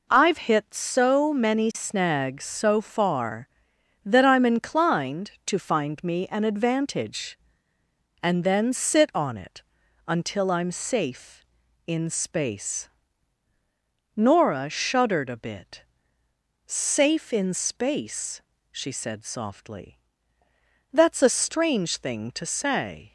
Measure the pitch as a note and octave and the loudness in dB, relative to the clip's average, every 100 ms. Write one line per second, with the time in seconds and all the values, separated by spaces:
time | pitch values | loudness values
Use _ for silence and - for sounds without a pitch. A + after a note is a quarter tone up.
0 | _ A#3+ D#4+ E4 - G#3+ - - - - | _ 6 6 2 2 2 2 -10 -2 2
1 | B3 C#4 D4+ D4 A3 A3 A3 - - G3 | 4 4 2 2 2 2 0 -2 -4 0
2 | F3 D3 C3+ C3+ - - G#3+ G#3+ G#3 - | 2 2 -2 -6 -12 -2 2 2 -2 -2
3 | G3+ C#3+ A2+ A2+ - _ _ _ _ _ | 0 0 -4 -6 -14 _ _ _ _ _
4 | G3+ B3 C4+ C4 B3 A#3 - D#4 E4+ G3+ | 2 4 6 6 4 2 0 0 2 2
5 | C3 D3+ G#3 _ - G3 - D#3+ D3 D3+ | -2 -6 -10 _ -4 -4 0 0 0 -4
6 | F3 E3+ F#3 G#3 G#3+ G3+ A#3+ C4 C#4 D#3 | -4 -4 -4 -2 -2 0 0 0 -2 -4
7 | G#2+ - - - _ _ _ _ _ _ | -6 -8 -12 -16 _ _ _ _ _ _
8 | _ _ E3+ F3 F3+ G3 A#3 B3+ - D#4 | _ _ -2 0 2 2 0 -2 0 4
9 | D4+ F#3 C#3+ G#2+ F2+ - _ _ _ _ | 4 2 -4 -6 -12 -20 _ _ _ _
10 | - E3+ - G3+ F#3+ F3 F3+ E3+ - A#3+ | -4 -4 -2 -2 0 0 -2 -6 -4 -2
11 | D3 B2 - - _ _ _ _ - E3 | -2 -6 -20 -20 _ _ _ _ -6 -4
12 | E3 - - E3+ C3+ G#2 - - - _ | -4 -6 -4 -4 -4 -6 -8 -10 -12 _
13 | _ _ _ _ _ _ _ _ _ _ | _ _ _ _ _ _ _ _ _ _
14 | _ - A3+ E4+ C4+ C#3 C#3+ - - B3+ | _ 0 4 6 4 0 -4 -4 -2 0
15 | B3 F3 C3 A#2+ A#2 G2+ - - _ _ | 2 0 -2 -8 -10 -12 -16 -20 _ _
16 | _ _ _ _ _ _ _ - - - | _ _ _ _ _ _ _ -6 -2 2
17 | C#4+ D#4 - A3+ F#3+ F3 - - B3 C4 | 2 2 -2 -2 0 -2 -6 -4 -4 -4
18 | A2 - - - _ _ _ - C#3 - | -6 -10 -10 -14 _ _ _ -10 -10 -8
19 | A#2 G#2+ - - G#2+ - - G#2 - _ | -8 -10 -8 -6 -6 -8 -14 -14 -14 _
20 | _ _ _ _ _ _ _ _ _ C4+ | _ _ _ _ _ _ _ _ _ 4
21 | E4 - B3+ - - D#4 E4 A#3+ E3 - | 4 6 4 4 -2 0 0 0 -2 -4
22 | C#3 A2+ A2 - E3 - C#4+ A3+ G#2+ D#2 | -6 -6 -8 -8 -8 -4 -2 -2 -4 -10
23 | G#2 | -18